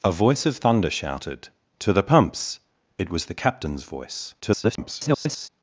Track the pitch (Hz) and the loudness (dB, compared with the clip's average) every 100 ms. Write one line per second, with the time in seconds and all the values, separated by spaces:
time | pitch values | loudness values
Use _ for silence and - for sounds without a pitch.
0 | 101 85 110 139 160 131 117 117 82 - | 0 4 2 4 -2 2 2 4 2 -2
1 | 76 69 - 67 - _ _ _ - 98 | -6 -8 -10 -12 -16 _ _ _ 2 2
2 | 98 156 151 - - - _ _ _ - | 6 6 6 -2 -10 -12 _ _ _ -6
3 | 82 85 - - 127 - 76 71 - 67 | -4 -4 -6 -2 -2 -2 -6 -6 -8 -12
4 | 64 - - _ - 101 113 - - - | -12 -14 -14 _ -2 2 2 -2 -10 -8
5 | 151 147 147 - - _ | -2 -2 -2 -6 -14 _